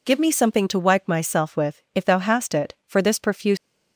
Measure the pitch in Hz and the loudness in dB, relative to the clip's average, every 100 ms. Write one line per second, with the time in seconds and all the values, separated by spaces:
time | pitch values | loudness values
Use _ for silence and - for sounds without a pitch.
0 | - 277 320 - 233 220 196 190 180 190 | 0 0 0 0 0 0 -2 0 2 2
1 | - 165 160 170 156 - 147 - _ 190 | 0 -4 0 -2 -2 -2 -4 -6 _ -4
2 | 190 185 190 233 - 151 147 - _ 196 | 0 0 0 -2 -2 -4 -4 -12 _ 0
3 | 190 220 - 196 208 202 _ _ _ | 0 0 -4 -2 -2 -2 _ _ _